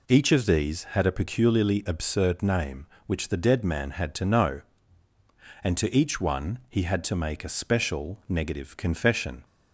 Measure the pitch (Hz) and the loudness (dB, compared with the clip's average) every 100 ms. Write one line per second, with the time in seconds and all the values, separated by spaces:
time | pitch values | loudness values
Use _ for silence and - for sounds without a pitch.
0 | _ 127 135 143 101 80 73 80 - 104 | _ 4 6 2 4 2 2 -6 -4 0
1 | 92 - 101 - 117 113 104 101 101 85 | 2 0 -4 2 4 4 2 0 -2 -4
2 | - 101 92 85 101 92 71 67 71 - | -2 2 0 2 0 0 -2 -8 -16 -18
3 | - 101 - 92 113 127 98 76 69 92 | -6 -4 -2 0 2 2 2 -2 -4 -4
4 | 85 - 95 113 82 69 _ _ _ _ | -6 -2 0 2 2 -2 _ _ _ _
5 | _ _ _ _ - - 95 90 110 127 | _ _ _ _ -20 -6 -2 -2 0 0
6 | 147 - 85 67 76 123 _ 101 85 92 | 0 -2 -2 -2 -4 -8 _ -4 -2 -2
7 | 82 95 78 76 - - - 117 - 73 | -2 -2 -2 -6 -8 -8 -2 0 0 -4
8 | 76 98 - 85 76 71 67 - 87 82 | -8 -12 -4 -2 -2 -6 -10 -6 -4 2
9 | 117 120 - 62 _ _ _ | 0 0 -6 -12 _ _ _